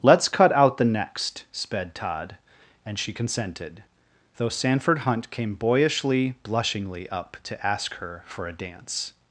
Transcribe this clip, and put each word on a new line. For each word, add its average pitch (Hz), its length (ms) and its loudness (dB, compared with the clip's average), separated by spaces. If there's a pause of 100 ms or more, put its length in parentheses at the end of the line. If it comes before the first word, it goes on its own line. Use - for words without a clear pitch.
"Let's 165 240 8
cut - 260 6
out 135 260 6
the 127 60 4
next," - 680 -2
sped 90 420 -6
Todd, 90 420 -6 (480)
and 104 120 -8
she - 160 -6
consented, 95 720 -6 (540)
though 117 120 0
Sanford 135 500 2
Hunt 117 320 0
came 110 240 -4
boyishly, 131 880 2
blushingly 101 680 -4
up 90 340 -8
to - 220 -10
ask 101 300 -4
her 85 300 -12
for - 220 -8
a 85 60 -8
dance.... 90 600 -10 (180)